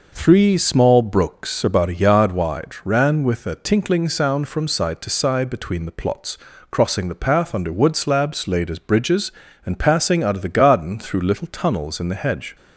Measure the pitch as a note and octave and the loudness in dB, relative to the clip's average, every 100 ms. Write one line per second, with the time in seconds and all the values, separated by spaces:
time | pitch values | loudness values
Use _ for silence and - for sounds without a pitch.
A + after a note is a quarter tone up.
0 | _ - - F#3+ G3+ F#3 - C#3 B2 B2 | _ -2 6 6 6 2 0 4 6 6
1 | A2+ F#2+ E2 _ - - G#2 F#2 F2 E2+ | 4 0 0 _ -10 -4 0 2 0 2
2 | G2 G#2 G#2 F2+ E2 C#2+ - - - A2+ | 4 4 4 0 -2 -4 -10 -12 -2 0
3 | C#3+ D3+ C3 A2+ F#2 D#2+ - G#3 F3+ F3 | 2 2 0 -2 -6 -8 0 0 2 0
4 | E3 - C#3+ C#3+ C#3+ D#3 D#3 - E2 E2 | 0 -2 -2 -2 -4 -4 -4 -2 -4 -4
5 | - - C#3 C3 B2+ B2 - F2 E2 - | -8 -2 -2 0 -4 -6 -6 -6 -6 -6
6 | - - - - - - _ - A2+ - | -6 -6 -12 -16 -20 -20 _ -2 0 0
7 | F2+ E2 C3 D#3 E3+ G#2 E2+ E2+ D3+ D#3+ | -6 -4 0 0 -2 -6 -6 0 0 0
8 | - C#3 D3 - - F2+ E2+ E2 - A2 | -2 -2 -2 -6 -4 -2 -2 -8 0 0
9 | B2 F2+ - - - _ - F2 D3+ D#3+ | 2 -2 -2 -14 -20 _ -8 0 2 2
10 | - F3 G#2+ G2 F2+ A2 C#3 A#2 D#2+ A2 | 0 0 0 -2 -2 4 4 4 0 -10
11 | - F#2+ F2+ G2+ E3 - F3 F#2+ D2+ - | -4 -2 0 -2 -4 -4 -2 -2 -6 -6
12 | F2 F#2+ C#3+ F#2 - - _ | -6 -4 -4 -4 -8 -18 _